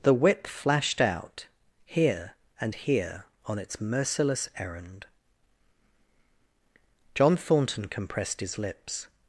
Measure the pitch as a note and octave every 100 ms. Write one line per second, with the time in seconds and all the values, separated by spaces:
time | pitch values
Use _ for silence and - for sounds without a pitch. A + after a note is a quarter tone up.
0 | C#3+ B2+ E3 G#3 - - C#3 D3 - -
1 | A#2 F2 - - - _ _ _ _ E3
2 | D#3 F2 E2+ _ _ _ A2+ G#2 - B2+
3 | F2 F2 - _ - G#2 F#2 - G#2+ B2+
4 | C#3 - C#3 C3 - - F#2 E2+ F2 F#2+
5 | - _ _ _ _ _ _ _ _ _
6 | _ _ _ _ _ _ _ _ _ _
7 | _ - C#3+ F3 - D#3 C3+ - G2 -
8 | F#2+ - F#2+ - F#2+ - G2+ - - -
9 | - _